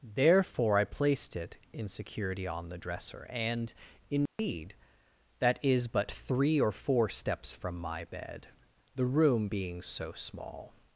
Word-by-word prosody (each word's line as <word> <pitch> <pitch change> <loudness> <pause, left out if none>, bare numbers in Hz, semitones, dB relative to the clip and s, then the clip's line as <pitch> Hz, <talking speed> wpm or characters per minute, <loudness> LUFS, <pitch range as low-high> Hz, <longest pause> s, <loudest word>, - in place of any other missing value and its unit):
Therefore 125 - +5
I - - +6
placed 140 +7 +2
it 85 0 -7
in 110 - -6
security 95 -2 -3
on 85 -1 -6
the 90 - -9
dresser, 85 - -5
and, 115 -1 -2 0.4
indeed, 145 - -2 0.7
that 125 0 +4
is 130 -3 +4
but 105 -3 0
three 140 +4 +2
or 110 - +4
four 115 +3 +2
steps - - -2
from 90 -1 -7
my 85 -1 -6
bed, - - -11 0.5
the 130 -1 +1
room 130 -5 +4
being 95 -4 -4
so - - -3
small. - - -8
115 Hz, 140 wpm, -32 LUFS, 95-130 Hz, 0.7 s, I